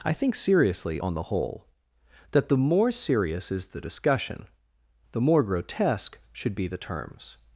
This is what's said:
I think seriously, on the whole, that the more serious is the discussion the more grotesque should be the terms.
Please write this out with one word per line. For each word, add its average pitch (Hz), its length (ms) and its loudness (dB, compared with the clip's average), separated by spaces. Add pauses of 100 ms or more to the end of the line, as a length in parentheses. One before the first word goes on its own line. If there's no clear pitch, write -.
I 170 100 0
think 262 220 0
seriously, 101 640 2
on 90 160 -2
the 82 100 -4
whole, 69 440 -4 (640)
that 135 200 2
the 139 80 4
more 170 340 4
serious 92 600 -2
is 95 160 -4
the - 140 -12
discussion - 680 -2 (680)
the 117 80 -2
more 151 220 6
grotesque 98 760 -2 (120)
should - 240 -6
be 98 120 -2
the 87 100 -6
terms. - 600 -10 (200)